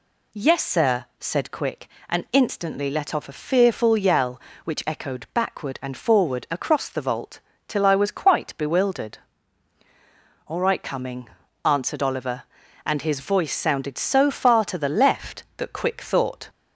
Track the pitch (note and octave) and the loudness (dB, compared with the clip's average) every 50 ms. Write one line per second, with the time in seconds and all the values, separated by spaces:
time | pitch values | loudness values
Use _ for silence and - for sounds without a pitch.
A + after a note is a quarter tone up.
0 | _ _ _ _ _ _ _ G#3 G3+ C#4+ E4+ E4 - - - F3 D3+ C3 B2 B2 | _ _ _ _ _ _ _ 0 2 2 2 2 0 0 2 2 4 2 2 0
1 | B2 _ _ _ - - - C#3+ C3+ - - - D3 C3+ - _ - _ - - | -4 _ _ _ -8 -2 -2 -2 -2 -4 -6 -4 -4 -4 -4 _ -20 _ -20 -20
2 | - - - F3 - _ - C#4 C4 D#3+ - - F3 D#3+ - B2 C#3+ C#3 C#3 D3+ | -8 -4 -4 -4 -4 _ 2 4 4 2 0 -6 -6 -6 -4 -4 -4 -2 -2 -2
3 | D3 - - D3+ - - - - - - C4+ B3+ A#3+ A#3+ A3+ - A#3+ A3+ A3+ G#3+ | -4 -2 -4 -4 -4 -6 -16 -16 -4 0 4 6 6 6 4 2 2 2 2 4
4 | F#3+ F#3+ E3+ C#3+ B2+ B2 B2 - - - - - _ - D#3 - - - - _ | 4 4 4 4 2 0 -4 -10 -18 -20 -20 -10 _ -6 -6 -4 -4 -6 -6 _
5 | - D3 C3 B2 - _ _ A#3 A3+ - _ - - C#3 C3 - - C3+ C3 - | -6 -6 -6 -8 -10 _ _ -2 -2 -2 _ -8 -8 -8 -6 -6 -8 -8 -8 -4
6 | - - A3+ G#3 F#3 C#3+ B2+ B2 - _ - - - - D#4 - - - - D#3 | 2 4 4 4 4 2 -2 -4 -4 _ -8 -8 0 0 0 0 0 -4 -6 -4
7 | B2+ C3+ A#2 A2+ - _ - - _ _ _ _ _ - - G3+ G3 G3 G3 G3 | -2 -2 -2 -2 -4 _ -16 -20 _ _ _ _ _ -6 -2 2 4 4 4 4
8 | G3+ G3+ - - - G4 D#4+ D#3+ - - - - D3+ D3+ D#3+ F3+ G3 G3+ - - | 2 -2 -2 4 4 6 6 6 0 -8 -6 -4 -2 0 2 2 0 0 -2 -6
9 | A2+ A2 - - _ _ _ _ _ _ _ _ _ _ _ _ _ _ _ _ | -8 -8 -10 -18 _ _ _ _ _ _ _ _ _ _ _ _ _ _ _ _
10 | _ _ _ _ _ _ _ _ _ - D#3+ F3 F#3 F#3+ F#3+ - - - C#3+ B2+ | _ _ _ _ _ _ _ _ _ -8 -4 0 2 0 0 0 -4 -8 -6 -6
11 | B2+ B2+ B2 B2 A#2+ - - _ _ _ _ _ _ D#3 D3 C#3 B2+ - - C3 | -6 -6 -8 -8 -10 -12 -20 _ _ _ _ _ _ 2 2 2 0 -4 -4 -2
12 | C#3+ C3+ C3 C3 B2+ B2+ B2 B2+ - _ _ _ _ _ _ - - - D3+ C#3+ | -2 -2 -2 -2 -4 -4 -6 -6 -10 _ _ _ _ _ _ -8 -4 -2 -2 0
13 | - D#3 D3 C3+ - - G3 F#3+ E3 D3 - - - D#3+ C#3+ C3+ C3 C#3+ - - | 0 -2 -2 -2 -2 0 0 0 0 -2 -4 -2 0 0 0 0 -2 -6 -6 -4
14 | - - - C4+ C#4 D4 - - - B3 A#3+ A3+ G#3 - - D#3 D3 C#3 D3+ G3 | -4 2 2 4 2 2 0 0 2 2 2 2 0 -2 -4 -4 -2 -2 0 2
15 | C4+ B3+ D3 - - - - - - _ _ - - - - - - - - - | 2 2 2 -2 -8 -14 -14 -16 -20 _ _ -10 -10 -8 -6 -4 -4 -4 -4 -4
16 | - - - F3 A#2+ G2 - _ - - _ _ _ _ _ | -6 -2 0 0 0 0 -4 _ -18 -20 _ _ _ _ _